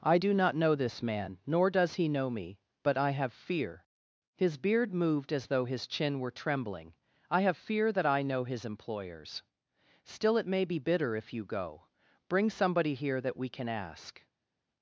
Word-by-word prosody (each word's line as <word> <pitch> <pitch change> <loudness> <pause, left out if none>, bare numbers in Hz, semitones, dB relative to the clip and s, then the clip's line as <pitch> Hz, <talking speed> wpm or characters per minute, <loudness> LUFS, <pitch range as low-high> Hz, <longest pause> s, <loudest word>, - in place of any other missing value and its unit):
"I 160 +2 +7
do 195 +3 +4
not 185 -5 +4
know 160 -1 +5
this 125 -4 -3
man, 100 -5 -4
nor 175 +6 +4
does 180 -4 +3
he 175 -3 +2
know 135 -3 0
me, 100 -5 -7 0.2
but 140 -1 +3
I 140 +1 +3
have 135 -4 -2
fear" 150 - -4 0.5
his 180 -5 +1
beard 210 - +2
moved 160 -5 +1
as 140 -6 -2
though 130 -2 +2
his 125 -2 -4
chin 145 -3 -1
were 125 -1 -3
trembling 105 - -4 0.3
"I 175 +2 +4
have 185 -5 +3
fear 220 0 +1
that 185 -6 +1
I 140 -1 +4
know 130 -2 -1
his 125 -1 -6
employers. 105 -8 -8 0.6
Still, 220 +1 +2
it 215 - -1
may 190 0 +2
be 175 -2 -2
bitter 150 -6 +1
if 110 +3 -8
you 110 -2 -5
go. - - -7 0.4
Bring 190 +5 +4
somebody 175 -7 +2
here 135 -1 -2
that 130 0 -3
we 130 0 -5
can 125 -2 -7
ask." 100 -9 -8
140 Hz, 190 wpm, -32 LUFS, 120-175 Hz, 0.6 s, I